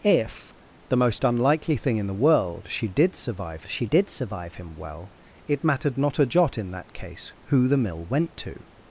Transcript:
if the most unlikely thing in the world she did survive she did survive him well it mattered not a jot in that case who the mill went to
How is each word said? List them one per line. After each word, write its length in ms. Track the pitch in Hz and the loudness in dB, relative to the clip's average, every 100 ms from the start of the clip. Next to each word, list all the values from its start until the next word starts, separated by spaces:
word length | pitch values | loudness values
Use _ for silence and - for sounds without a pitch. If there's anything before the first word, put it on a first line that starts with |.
if 500 | 208 156 110 - - - - - - | 4 2 2 -8 -18 -20 -20 -20 -2
the 80 | 123 | 2
most 260 | 123 - | 2 2
unlikely 540 | 127 120 131 156 - 139 | 0 2 2 2 0 0
thing 200 | 135 110 | 0 0
in 100 | 101 | -2
the 60 | |
world 540 | 98 143 147 90 82 - | 2 4 4 2 -6 -8
she 200 | - 110 | -4 -2
did 280 | 92 180 | 2 2
survive 500 | - - 95 85 80 - | 2 -4 -4 -6 -8 -10
she 180 | - | -6
did 260 | 113 165 196 | 2 2 2
survive 460 | - 113 95 87 - | -6 -6 -6 -8 -10
him 200 | 85 80 | -12 -10
well 400 | 82 78 95 - - - - | -10 -10 -12 -18 -20 -18 -4
it 160 | 156 | 0
mattered 340 | 160 135 147 127 | 2 0 0 0
not 220 | 143 - | 0 2
a 60 | 135 | 2
jot 320 | 165 170 - | 4 2 0
in 140 | 95 | -6
that 220 | 90 - | -8 -10
case 400 | - 92 85 - - - | -10 -10 -10 -12 -14 0
who 220 | 139 127 | 2 4
the 100 | 139 | 2
mill 280 | 107 80 85 | 0 -4 -2
went 320 | 135 165 - | 0 0 -4
to 280 | - - - - - | -10 -12 -18 -20 -20